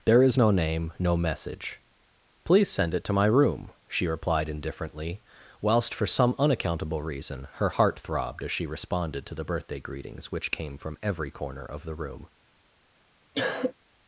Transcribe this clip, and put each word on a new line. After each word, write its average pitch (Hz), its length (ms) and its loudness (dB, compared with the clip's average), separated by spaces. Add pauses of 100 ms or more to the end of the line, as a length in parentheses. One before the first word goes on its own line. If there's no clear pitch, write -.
"There 120 180 8
is 127 160 4
no 117 120 6
name, 82 480 2
no 87 200 2
message." - 640 -4 (640)
"Please - 260 4
send 85 220 0
it 87 100 0
to 101 160 2
my 101 60 6
room," 107 480 4 (120)
she - 220 -2
replied 80 400 0
indifferently, 78 760 -6 (400)
whilst, 113 320 2
for 104 140 0
some 123 320 4
unaccountable 85 640 0
reason, 69 520 -8
her 98 160 0
heart - 280 2
throbbed 69 460 -4
as 73 80 -6
she 82 160 -4
responded 76 580 -4
to - 80 -10
the 78 100 -6
birthday 71 360 -6
greetings 67 500 -12
which - 220 -6
came 71 260 -8
from 78 260 -10
every 82 280 -4
corner 67 340 -10
of 71 200 -12
the 80 120 -8
room. 71 320 -10 (1800)